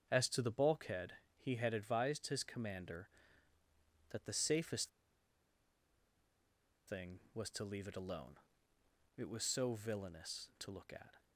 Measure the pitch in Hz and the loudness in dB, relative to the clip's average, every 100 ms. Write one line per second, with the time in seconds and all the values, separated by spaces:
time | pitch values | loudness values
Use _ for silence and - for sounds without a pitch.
0 | _ 127 - - 120 117 147 156 - 92 | _ 4 6 2 2 6 6 6 0 -2
1 | 90 - _ _ - 120 120 110 101 117 | -4 -10 _ _ -2 2 2 2 2 4
2 | 131 151 - 139 - 123 113 92 90 85 | 4 0 -2 -2 -2 -2 -2 -4 -6 -8
3 | - - - - _ _ _ _ _ _ | -8 -18 -20 -20 _ _ _ _ _ _
4 | - 110 - - - 151 165 117 - _ | -8 -6 -2 0 4 4 4 -2 -2 _
5 | _ _ _ _ _ _ _ _ _ _ | _ _ _ _ _ _ _ _ _ _
6 | _ _ _ _ _ _ _ _ - 95 | _ _ _ _ _ _ _ _ -8 -6
7 | 90 92 - 113 104 - 101 101 98 95 | -6 -10 -10 -6 -6 -4 -4 -4 -4 -6
8 | 92 85 62 - - _ _ _ _ _ | -4 -4 -6 -16 -20 _ _ _ _ _
9 | _ - 98 110 - - 127 113 107 104 | _ -8 -6 -2 -2 2 2 0 -2 -2
10 | 95 80 - - - _ - 92 - - | -4 -10 -8 -8 -8 _ -10 -10 -10 -14
11 | - - _ | -16 -20 _